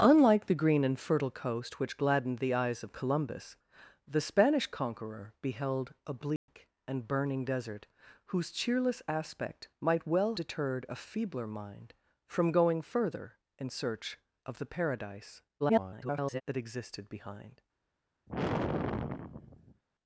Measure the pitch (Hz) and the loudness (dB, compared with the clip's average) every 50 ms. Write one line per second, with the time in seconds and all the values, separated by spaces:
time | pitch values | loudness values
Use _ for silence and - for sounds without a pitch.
0 | - 240 302 320 277 233 214 208 - - 180 147 160 156 151 147 139 131 135 131 | 10 10 10 10 10 10 8 6 6 2 2 4 6 6 6 6 4 4 2 0
1 | - - 160 147 143 127 - - - 131 117 117 123 - - - 135 120 - - | 0 0 2 2 2 -2 -4 -4 -4 -2 -2 -2 -6 -8 -4 -4 -4 -4 -2 0
2 | 143 139 139 139 120 127 127 113 135 131 123 123 127 123 120 - - 101 - - | 2 2 2 2 2 -2 -2 0 0 0 2 2 0 0 -2 -4 -8 -14 -10 -6
3 | 135 127 139 156 151 110 - - - - - _ _ _ _ - - - _ _ | -2 0 0 0 0 -4 -6 -10 -12 -16 -20 _ _ _ _ -20 -20 -20 _ _
4 | _ - 139 156 - - - 202 214 277 311 277 - - - - 139 120 113 - | _ -2 -2 -2 -2 2 4 6 6 6 6 2 0 -2 -4 -4 -4 -4 -4 -6
5 | 113 110 107 107 101 107 _ _ - 139 113 101 143 135 135 131 131 - - _ | -10 -10 -10 -10 -12 -14 _ _ -6 -6 -4 -2 -2 -2 -2 -2 -4 -6 -10 _
6 | _ - 139 123 - 143 151 - _ _ _ - - _ _ _ _ - 135 131 | _ -10 -10 -8 -4 -4 -4 -4 _ _ _ -20 -20 _ _ _ _ -6 -6 -6
7 | 117 107 139 135 139 143 135 135 127 123 131 127 117 113 104 104 - _ _ _ | -4 -2 -2 0 0 -2 -2 -4 -2 -2 -2 -2 -4 -6 -10 -12 -14 _ _ _
8 | - - - _ _ - - 180 165 - - - - 240 247 254 254 247 240 - | -20 -20 -20 _ _ -4 -2 -2 -2 -2 -6 -4 -2 0 0 2 2 0 -2 -2
9 | - - 156 156 156 - - - - - - _ - _ _ _ - 160 165 165 | -6 -4 -4 -4 -4 -6 -8 -6 -6 -6 -6 _ -20 _ _ _ 0 2 2 2
10 | - 151 160 180 202 220 226 196 165 - - - 147 135 131 127 120 - 123 - | 0 0 2 2 2 2 0 -4 -6 -6 -4 -4 -2 -2 -2 -4 -6 -8 -12 -12
11 | - - - - 226 190 151 131 117 107 107 104 104 101 101 117 117 117 - _ | -14 -8 -6 -6 -4 -4 -4 -6 -6 -6 -6 -8 -8 -10 -12 -14 -18 -20 -20 _
12 | _ _ _ _ _ _ - - 170 170 156 175 170 170 165 165 151 - - 240 | _ _ _ _ _ _ 0 2 2 4 6 6 4 4 2 0 -4 -2 -2 0
13 | 226 175 - 110 104 - _ _ _ _ _ _ 135 127 - - - 123 110 107 | 0 0 -2 -6 -12 -14 _ _ _ _ _ _ -8 -8 -6 -4 -4 -4 -4 -4
14 | - - - _ _ _ _ _ _ - 120 - 139 - - 180 175 156 131 107 | -8 -12 -12 _ _ _ _ _ _ -12 -8 -8 -10 -8 -4 -4 -2 -2 -2 -4
15 | 110 101 101 101 - - - - _ _ _ _ 147 147 226 226 - - - - | -6 -10 -10 -14 -16 -18 -20 -20 _ _ _ _ 2 4 4 2 2 -2 -12 -8
16 | - 147 143 143 143 139 123 131 _ - 131 131 117 113 110 123 110 - - - | -6 -6 -4 -2 -2 -4 -4 -6 _ -4 -6 -6 -6 -6 -8 -8 -8 -8 -12 -14
17 | 101 - 104 101 - 98 101 104 110 110 - _ _ _ _ _ _ _ _ _ | -12 -12 -14 -12 -12 -14 -14 -14 -16 -18 -20 _ _ _ _ _ _ _ _ _
18 | _ _ _ _ _ - - - - - - - - - - - - - - - | _ _ _ _ _ -10 -6 -4 -2 -2 0 -2 -2 -2 -2 -2 -2 -2 -2 -4
19 | - - - - - - - - - - - - - - - _ _ _ _ _ | -4 -4 -6 -8 -10 -12 -14 -16 -18 -18 -20 -20 -20 -20 -20 _ _ _ _ _
20 | _ | _